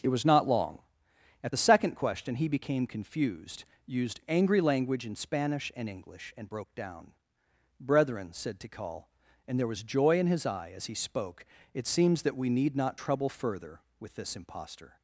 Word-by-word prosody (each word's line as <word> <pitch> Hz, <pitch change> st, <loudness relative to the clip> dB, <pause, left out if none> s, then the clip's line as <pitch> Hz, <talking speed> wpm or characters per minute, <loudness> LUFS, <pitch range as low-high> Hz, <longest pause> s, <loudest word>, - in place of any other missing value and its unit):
It -, -, +3 dB
was 130 Hz, +1 st, 0 dB
not 150 Hz, -3 st, +7 dB
long. 120 Hz, -4 st, +1 dB, 0.6 s
At -, -, -6 dB
the -, -, -3 dB
second -, -, +7 dB
question 120 Hz, -, -3 dB
he 160 Hz, +5 st, 0 dB
became 140 Hz, -3 st, -1 dB
confused, 110 Hz, -, -5 dB, 0.2 s
used 125 Hz, -3 st, -3 dB
angry 190 Hz, +4 st, +4 dB
language 130 Hz, -4 st, +1 dB
in 105 Hz, -2 st, -8 dB
Spanish 145 Hz, -2 st, -2 dB
and 120 Hz, -3 st, -6 dB
English, 95 Hz, -3 st, -14 dB
and 105 Hz, -4 st, -13 dB
broke 105 Hz, -2 st, -10 dB
down. -, -, -11 dB, 0.7 s
"Brethren," 125 Hz, -, +2 dB
said -, -, -7 dB
Tikal -, -, -11 dB, 0.4 s
and 125 Hz, -, -1 dB
there 125 Hz, -2 st, +1 dB
was 110 Hz, -3 st, -6 dB
joy 140 Hz, +9 st, +4 dB
in 180 Hz, -, +2 dB
his 175 Hz, -5 st, +1 dB
eye, 85 Hz, +1 st, -5 dB
as 95 Hz, -, -6 dB
he 115 Hz, -, -9 dB
spoke 100 Hz, -, -5 dB, 0.3 s
"it 125 Hz, -2 st, -6 dB
seems 170 Hz, -2 st, +4 dB
that 140 Hz, -3 st, -1 dB
we 130 Hz, -1 st, -1 dB
need 135 Hz, +4 st, +1 dB
not 130 Hz, -1 st, -1 dB
trouble 140 Hz, -2 st, -2 dB
further 105 Hz, -11 st, -7 dB, 0.2 s
with -, -, -15 dB
this -, -, -5 dB
impostor. -, -, -14 dB
130 Hz, 180 wpm, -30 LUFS, 115-150 Hz, 0.7 s, not